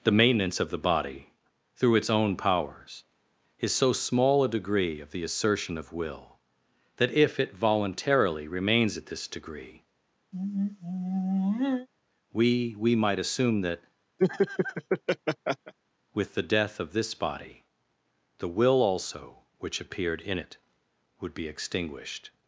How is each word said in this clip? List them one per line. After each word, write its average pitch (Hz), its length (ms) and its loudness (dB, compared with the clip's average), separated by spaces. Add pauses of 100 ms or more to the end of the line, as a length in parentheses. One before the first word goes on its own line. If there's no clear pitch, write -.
The 113 80 4
maintenance 107 480 4
of 85 120 -2
the 82 80 -4
body 76 500 0 (460)
through 120 200 4
its 107 140 2
own 107 260 2
powers 85 680 -2 (560)
is 110 120 -2
so 131 220 2
small 135 500 2
a 127 60 0
degree 95 500 0
of 73 120 -14
the 87 120 -4
assertion 92 540 -2
of 78 160 -10
will, 80 440 -8 (600)
that 123 140 2
if 151 280 2
it 131 160 -2
voluntarily 104 920 2
remains 98 500 2
at 76 80 -12
this - 220 -10
degree, 76 560 -14 (2500)
we 120 440 2
we 117 180 4
might 104 240 2
assume 110 420 0
that, 85 180 -2 (2250)
with 101 220 -2
the 101 80 0
death 104 380 0
of 82 120 -6
this - 220 -2
body, - 480 -6 (760)
the 90 100 -4
will 123 340 4
also 90 600 -4 (160)
which - 200 -6
appeared 82 420 -4
in 95 180 -4
it - 180 -10 (640)
would 87 140 -8
be 82 120 -8
extinguished. 76 840 -8 (180)